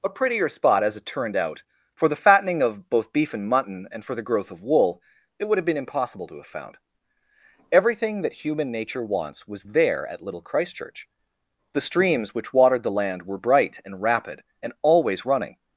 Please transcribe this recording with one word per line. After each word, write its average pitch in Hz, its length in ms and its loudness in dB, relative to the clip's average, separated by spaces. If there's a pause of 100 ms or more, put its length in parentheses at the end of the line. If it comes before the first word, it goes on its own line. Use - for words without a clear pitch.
A 202 60 -4
prettier 226 400 -2
spot, 107 340 4
as 104 140 0
it 104 80 -12
turned 113 320 -6
out, 85 260 -4 (320)
for 160 140 2
the 147 80 0
fattening 196 460 4
of 107 260 -2
both 113 240 0
beef 151 220 -2
and 104 120 -6
mutton 98 460 -2
and 110 100 -12
for 123 140 -8
the 113 60 -8
growth 107 280 -2
of 85 120 -16
wool, 110 400 2 (360)
it 202 60 -6
would 208 140 0
have 170 80 -4
been 160 100 0
impossible 123 520 -6
to 80 80 -14
have 71 100 -16
found. - 320 -14 (920)
Everything 214 520 2
that - 220 -6
human 151 280 -4
nature 113 320 -6
wants 87 420 -6
was 104 180 -10
there 104 440 0
at - 140 -14
Little 95 180 -10
Christchurch. - 680 -6 (680)
The 143 80 0
streams 165 520 0
which 110 200 -8
watered 127 280 6
the 110 80 -2
land 98 340 -2
were 98 120 -8
bright 120 500 2
and 98 160 -14
rapid, 107 440 -2 (180)
and 120 100 -8 (120)
always 147 400 4
running. 127 340 -2 (180)